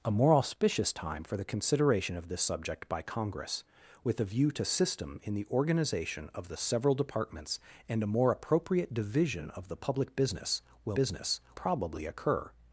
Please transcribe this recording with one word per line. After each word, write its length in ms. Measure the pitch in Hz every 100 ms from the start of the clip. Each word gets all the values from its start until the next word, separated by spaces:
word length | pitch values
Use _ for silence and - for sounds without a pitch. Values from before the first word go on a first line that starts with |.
A 60 | -
more 240 | 104 143
auspicious 580 | 147 - - 214 - 101
time 320 | - 160 156
for 140 | 80 98
the 80 |
consideration 720 | 95 104 - 143 147 104 - 87
of 100 | 85
this 140 | 90
subject 480 | - 82 82 80 -
by 140 | 82
Congress, 600 | - 113 104 - - - - - - -
with 160 | 123 110
a 60 |
view 240 | 98 113 147
to 160 | -
system 540 | 101 - 180 - 71 69
in 120 | -
the 100 | 101 101
organization 800 | 127 151 165 151 90 80 - 76
of 140 | - 87
the 100 | 78
several 380 | - 117 139
Departments 640 | 135 131 113 - 76 76 - - - -
and 140 | 113
a 60 | 104
more 240 | 110 127
appropriate 640 | - - 160 - 185 175
division 560 | 117 104 123 165 87 -
of 160 | - 92
the 100 | 82
public 380 | - 131 135
business, 480 | - 135 - - - - -
will 120 | -
business 480 | 107 135 87 - - _
probably 540 | - - 165 85 78 78
occur. 420 | - - 107 - - -